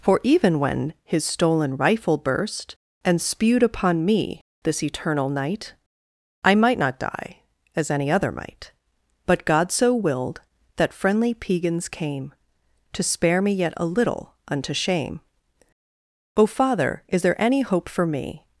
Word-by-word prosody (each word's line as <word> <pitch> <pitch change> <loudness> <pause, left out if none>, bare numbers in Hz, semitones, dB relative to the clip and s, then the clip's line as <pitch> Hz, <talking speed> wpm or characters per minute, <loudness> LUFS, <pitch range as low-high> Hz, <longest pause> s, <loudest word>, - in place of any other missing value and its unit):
For 195 -1 +4
even 245 - +4
when 140 +1 -2
his 165 -3 -1
stolen 160 -5 +1
rifle 195 -5 +2
burst 150 +9 -4 0.3
And 175 -2 +3
spewed 225 +8 +2
upon 180 -8 +2
me 205 -1 0 0.2
this 155 -1 -1
eternal 150 -2 -2
night, 140 +9 -5 0.7
I 190 - +7
might 235 +3 +4
not 130 -2 0
die - - -8 0.3
as 160 -2 -1
any 145 0 -1
other 195 - +2
might; - - -13 0.5
But 180 -2 +2
God 165 +3 +3
so 245 -1 +4
willed 150 - -2 0.4
that - - +2
friendly 220 +5 +1
Piegans 175 -4 -2
came 145 -4 -7 0.6
To - - -3
spare 175 +1 +2
me 205 +1 +2
yet 175 -4 -1
a 175 - -2
little 180 +9 -1
unto 145 +1 -4
shame. 180 +5 -2 1.1
O 215 0 +7
Father, 265 +1 0
is 185 -2 0
there 175 -1 +2
any 255 +5 +3
hope 185 -9 -1
for 180 - -1
me 145 -6 -6
175 Hz, 150 wpm, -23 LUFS, 150-205 Hz, 1.1 s, I